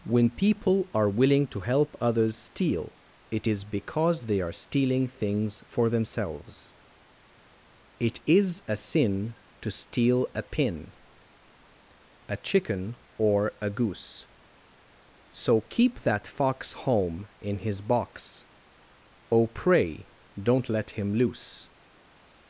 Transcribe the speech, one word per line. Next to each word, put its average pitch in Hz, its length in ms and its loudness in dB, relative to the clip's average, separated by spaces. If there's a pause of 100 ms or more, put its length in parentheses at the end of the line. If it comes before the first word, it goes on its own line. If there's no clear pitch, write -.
When 120 280 4
people 196 640 2
are 107 140 4
willing 135 380 4
to - 120 -8
help 127 420 0
others 113 340 2
steal - 580 -2 (360)
it 110 180 -2
is 101 200 0
because 135 600 -2
they 101 120 2
are 87 120 -2
stealing 131 560 0
things 104 600 -2
for 117 220 0
themselves. 107 840 -4 (1300)
It 117 260 -2
is 185 440 2
a 107 80 0
sin 110 580 0 (260)
to 117 80 -4
steal 123 640 0
a 107 100 -6
pin, 120 500 -4 (1400)
A 104 80 -2
chicken 113 580 -2 (220)
or 104 440 2
a 104 80 -2
goose. 101 580 -4 (1040)
So 113 300 2
keep - 400 0
that 107 240 0
fox - 480 -2
home 98 580 -2 (120)
in 101 180 -4
his 101 220 -4
box. - 640 -4 (840)
Oh, 113 160 4
pray, 110 640 0 (340)
don't 123 260 2
let 110 220 -2
him 101 240 -2
loose. - 560 -2 (800)